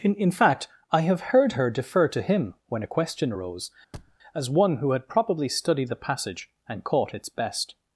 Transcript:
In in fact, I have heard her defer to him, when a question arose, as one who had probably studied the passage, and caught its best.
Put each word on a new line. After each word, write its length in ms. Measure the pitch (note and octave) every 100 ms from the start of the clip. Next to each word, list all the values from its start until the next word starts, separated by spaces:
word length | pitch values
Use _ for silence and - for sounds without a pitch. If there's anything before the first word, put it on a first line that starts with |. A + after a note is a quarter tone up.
In 120 | G3+
in 160 | G3+ F#3+
fact, 360 | - G#3 C#3 - _ _
I 100 | D#3+
have 280 | E3 F3+ -
heard 220 | B3+ C4+
her 180 | - B2
defer 380 | A2+ - F#3+ D#3
to 160 | B2
him, 320 | - G3 G#2+ - _
when 120 | A2+
a 60 | G#2
question 480 | - E3 - C3+
arose, 400 | G2 F2+ F2+ - _ _ - _ _ -
as 140 | D#3 B2+
one 300 | D3+ G3+ C3
who 140 | C#3
had 140 | C3 -
probably 440 | A3 A3+ E3 C#3
studied 400 | - - C#3+ B2+
the 60 | A#2
passage, 540 | - C3 G#2+ F2+ - _ -
and 180 | G#2
caught 280 | - C#3+ G#2+
its 160 | G#2 -
best. 460 | - A2+ - - - _